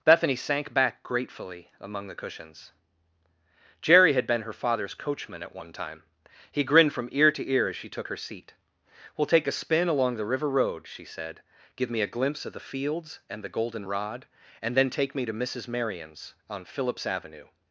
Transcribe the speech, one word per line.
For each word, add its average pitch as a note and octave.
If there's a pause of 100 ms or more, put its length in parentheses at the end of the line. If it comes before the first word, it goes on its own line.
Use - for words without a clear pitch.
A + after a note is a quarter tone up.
Bethany D#3
sank C#3+
back B2+
gratefully F#2+ (100)
among G2+
the F#2
cushions. E2 (1080)
Jerry E3+
had B2
been A#2
her G#2+
father's A2
coachman G2
at -
one E2+
time. D#2+ (480)
He C#3
grinned D3
from B2
ear D3
to B2+
ear A#2+
as F#2
she G#2
took -
her G2
seat. - (640)
"We'll D3+
take D#3
a C3
spin E3+
along C3
the G#2+
river C3
road," A2
she -
said. E2 (320)
"Give A#2+
me A#2
a G2+
glimpse C3+
of G2+
the -
fields D3
and G#2+
the G2
golden A2+
rod, G#2 (340)
and A#2+
then C3+
take C#3
me B2+
to A2+
Missus A#2+
Marion's, G2 (140)
on F#2+
Phillips B2
Avenue." D#2+ (220)